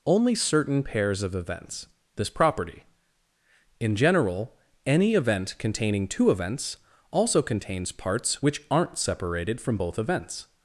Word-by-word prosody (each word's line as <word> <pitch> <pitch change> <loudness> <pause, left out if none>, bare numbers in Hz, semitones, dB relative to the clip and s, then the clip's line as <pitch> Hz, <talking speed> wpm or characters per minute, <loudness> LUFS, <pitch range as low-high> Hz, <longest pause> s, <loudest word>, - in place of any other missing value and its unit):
Only 220 +10 +5
certain 150 -10 +2
pairs 100 -6 -1
of 95 0 -4
events 90 -2 -8 0.3
this - - -3
property. - - 0 0.9
In 110 -2 0
general 135 - +2 0.3
any 185 +11 +4
event 110 - +1
containing 105 -3 -1
two 245 - +4
events 100 +9 -3 0.3
also 195 -1 +4
contains 95 -7 -4
parts - - -1
which 145 +1 +1
aren't 165 +4 +1
separated 90 - -2
from 115 -2 -2
both 90 -1 -5
events. 110 - -3
115 Hz, 130 wpm, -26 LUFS, 100-160 Hz, 0.9 s, Only